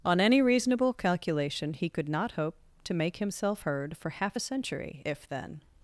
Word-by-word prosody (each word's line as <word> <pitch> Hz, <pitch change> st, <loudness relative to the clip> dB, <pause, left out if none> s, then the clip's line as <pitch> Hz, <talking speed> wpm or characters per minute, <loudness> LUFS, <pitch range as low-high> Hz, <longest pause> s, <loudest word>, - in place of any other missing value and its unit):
On 175 Hz, 0 st, +4 dB
any 240 Hz, +8 st, +8 dB
reasonable 250 Hz, 0 st, +4 dB
calculation 160 Hz, -, -1 dB
he 165 Hz, +4 st, -3 dB
could 160 Hz, -2 st, -4 dB
not 195 Hz, +11 st, -1 dB
hope 155 Hz, +1 st, -2 dB, 0.3 s
to -, -, -3 dB
make 170 Hz, 0 st, 0 dB
himself 205 Hz, 0 st, -2 dB
heard 145 Hz, +1 st, -3 dB
for 165 Hz, -, -6 dB
half 195 Hz, +7 st, -3 dB
a -, -, -2 dB
century, 250 Hz, -, -5 dB
if 145 Hz, -1 st, -5 dB
then. 85 Hz, -, -8 dB
175 Hz, 185 wpm, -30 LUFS, 150-220 Hz, 0.3 s, any